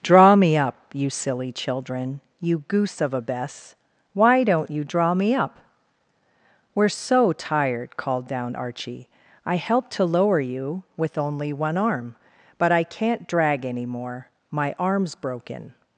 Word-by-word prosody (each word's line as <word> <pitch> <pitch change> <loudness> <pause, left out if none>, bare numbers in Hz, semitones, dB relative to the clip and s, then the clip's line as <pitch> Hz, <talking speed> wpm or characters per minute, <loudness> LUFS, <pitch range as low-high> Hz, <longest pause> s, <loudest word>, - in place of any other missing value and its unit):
"Draw 190 +3 +10
me 175 -6 +6
up! 140 -2 0 0.2
You 140 0 -2
silly 130 -2 -4
children! 130 +2 -5 0.2
You 170 -3 -1
goose 205 -3 -1
of 145 -3 0
a 130 - -2
Bess! 125 +1 -8 0.4
Why 240 +5 +6
don't 170 -9 +1
you 150 0 -3
draw 170 +4 +1
me 200 +7 +2
up?" - - -2 1.1
"We're 210 0 +4
so 250 -4 +3
tired?" 135 -7 -2
called 125 -2 -3
down 125 -2 -5
Archie. 65 - -9 0.4
"I 175 +1 0
helped 230 +9 0
to 190 - +1
lower 180 +1 +3
you 135 +7 -5
with 160 0 -3
only 145 0 -3
one 155 +3 -2
arm, 185 - -2 0.4
but 170 0 +3
I 170 -1 +5
can't 220 +7 -3
drag 150 -6 +1
any 125 -1 -5
more. 125 +1 -8 0.2
My 145 -1 -2
arm's 185 -2 0
broken." 125 -3 -9
150 Hz, 155 wpm, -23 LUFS, 130-185 Hz, 1.1 s, Draw